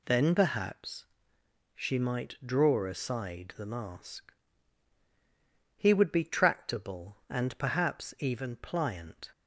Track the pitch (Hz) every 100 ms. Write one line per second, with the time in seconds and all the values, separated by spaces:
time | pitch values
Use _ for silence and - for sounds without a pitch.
0 | - 123 151 175 180 107 95 - - -
1 | - _ _ _ _ _ _ - - 127
2 | 123 123 123 - 123 127 151 120 95 90
3 | - 120 98 87 90 - 104 120 104 90
4 | - - - _ _ _ _ _ _ _
5 | _ _ _ _ _ _ _ _ 202 202
6 | 185 170 156 - 180 - - 113 95 90
7 | 90 - _ 131 127 - 131 143 170 -
8 | - - 139 120 131 120 - 175 143 90
9 | 82 - - _